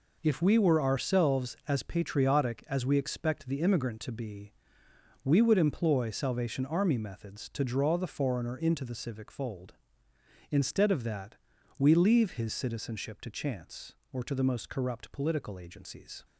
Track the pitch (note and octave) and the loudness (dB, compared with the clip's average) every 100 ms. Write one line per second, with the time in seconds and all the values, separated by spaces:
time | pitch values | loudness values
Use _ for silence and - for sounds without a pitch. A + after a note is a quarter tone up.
0 | _ _ D3+ C#3 F3+ A3+ F#3+ D#3+ C3+ C3+ | _ _ -2 2 4 4 6 4 4 0
1 | - F#3+ D#3 C3+ B2+ - - C#3+ - E3+ | 2 2 4 2 -2 -8 -4 -2 0 -2
2 | E3 D3 C3 D3 B2 A#2 - C3+ B2 C#3+ | 0 2 4 4 2 -4 -4 -2 2 2
3 | - - D#3+ D3+ B2+ C#3 F3 F#3 B2 A2 | 0 -4 -4 -4 -4 0 2 2 0 -4
4 | - A2+ A2 G2+ G#2 _ _ _ _ _ | -8 -6 -8 -8 -14 _ _ _ _ _
5 | _ _ C3 F3+ A#3 G3+ D3+ - E3 C3+ | _ _ 2 4 6 6 4 2 0 2
6 | A#2 - C3+ A#2+ A#2+ - C3 E3+ G3 B2 | 0 -4 -4 -2 -4 -4 -4 0 0 0
7 | G#2+ F#2 G2+ G2+ - - B2+ B2+ C#3+ F3 | -2 -10 -14 -16 -12 -4 -2 0 0 0
8 | F3+ - C3+ B2 A#2+ B2 E3 E3 A#2+ A#2+ | -4 -2 0 0 -2 0 0 0 -4 -6
9 | - G#2+ G#2 - C3 F#2 F#2 _ _ _ | -8 -10 -12 -8 -6 -8 -14 _ _ _
10 | _ _ _ _ _ C#3+ C3+ - G3+ D#3+ | _ _ _ _ _ 0 0 2 2 2
11 | A#2 G#2 G2 _ _ _ _ - C#3 E3 | -2 -6 -10 _ _ _ _ 2 4 6
12 | F#3 A#3+ G#3+ - A2+ - B2+ A2+ - A2 | 6 4 2 -2 -6 -4 -4 -4 -6 -8
13 | - G#2 A#2 - D3+ G2+ D#2+ - - _ | -8 -10 -12 -6 -6 -6 -12 -18 -18 _
14 | _ C3 - C3 C3 B2 - - B2+ A#2 | _ -8 -4 0 0 0 -4 -4 -4 -4
15 | - - D3 D#3 - F#2+ F2 - - F2+ | -10 -4 -2 -2 -6 -10 -12 -14 -16 -16
16 | F#2 - _ | -16 -18 _